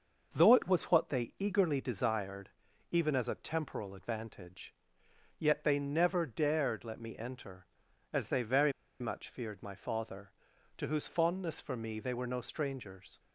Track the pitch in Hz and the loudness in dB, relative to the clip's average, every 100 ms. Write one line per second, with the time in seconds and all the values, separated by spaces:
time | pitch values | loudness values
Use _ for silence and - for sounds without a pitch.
0 | _ _ _ 139 185 240 160 180 - 175 | _ _ _ 6 8 8 6 2 4 2
1 | - 131 120 _ 196 196 175 139 127 101 | 4 -2 -2 _ 0 2 2 2 0 0
2 | 120 110 98 98 98 _ _ _ _ 170 | 0 0 -2 -8 -12 _ _ _ _ 0
3 | 151 139 120 107 - 160 151 123 101 98 | 2 0 0 -4 -2 -2 -2 -6 -6 -8
4 | - 110 113 - 90 92 - _ _ _ | -4 -4 -4 -10 -14 -14 -18 _ _ _
5 | _ - - _ 151 147 147 143 143 151 | _ -20 -20 _ 0 2 2 2 0 2
6 | 175 180 156 135 147 156 135 110 117 110 | 2 2 -2 0 2 2 0 -2 -6 -8
7 | 113 - 120 131 107 92 - _ _ _ | -8 -6 -8 -8 -12 -14 -18 _ _ _
8 | _ 147 110 135 110 131 147 - _ _ | _ -4 0 -2 2 4 4 0 _ _
9 | 120 98 - - 113 98 104 98 - 113 | -4 -4 -8 -6 -6 -6 -10 -8 -4 -4
10 | 110 98 98 _ _ _ _ - - 151 | -4 -10 -12 _ _ _ _ -8 -2 -2
11 | - - 165 185 185 - - 120 113 110 | -2 0 0 0 -6 -6 -6 -6 -4 -4
12 | 120 123 123 127 - - 143 135 104 95 | -4 -4 -2 -4 -6 -4 -4 -4 -10 -14
13 | - - _ | -16 -20 _